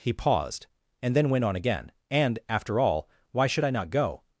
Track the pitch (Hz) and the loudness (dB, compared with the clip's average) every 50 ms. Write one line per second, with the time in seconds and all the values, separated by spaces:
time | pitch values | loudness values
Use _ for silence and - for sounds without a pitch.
0 | - 123 113 - - 151 123 80 71 64 - - - _ _ _ _ _ _ _ | -2 -4 -4 0 2 2 2 2 0 -4 -10 -14 -16 _ _ _ _ _ _ _
1 | - 123 123 143 151 135 131 127 120 104 95 92 90 123 104 73 - - _ _ | -4 0 2 2 4 4 2 2 2 0 0 0 0 0 -2 -2 -4 -12 _ _
2 | _ _ 135 147 147 123 113 110 _ - 110 107 - - 104 117 135 104 78 78 | _ _ 0 2 2 2 0 -4 _ -4 -4 -4 -2 0 0 2 2 2 2 0
3 | - _ _ _ _ _ - 123 135 131 - 160 151 139 131 113 92 82 - 143 | -4 _ _ _ _ _ 0 0 0 2 2 0 0 0 0 -2 -4 -2 0 0
4 | 143 92 67 - _ _ _ _ | 0 0 -4 -8 _ _ _ _